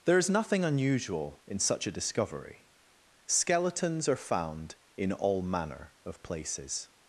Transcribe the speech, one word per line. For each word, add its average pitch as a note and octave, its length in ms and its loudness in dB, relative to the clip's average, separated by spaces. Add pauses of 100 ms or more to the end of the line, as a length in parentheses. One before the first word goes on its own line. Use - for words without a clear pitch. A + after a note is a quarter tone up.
There F3 120 6
is F3+ 120 4
nothing G3+ 340 2
unusual C3 800 0
in G2 140 -6
such - 260 0
a G#2+ 60 -2
discovery: - 760 -4 (580)
skeletons F3 800 2
are C#3 80 4
found D#2+ 600 -4 (200)
in F#2+ 160 0
all G2 300 0
manner D#2+ 540 -4 (100)
of E2 160 -12
places. - 680 -8 (180)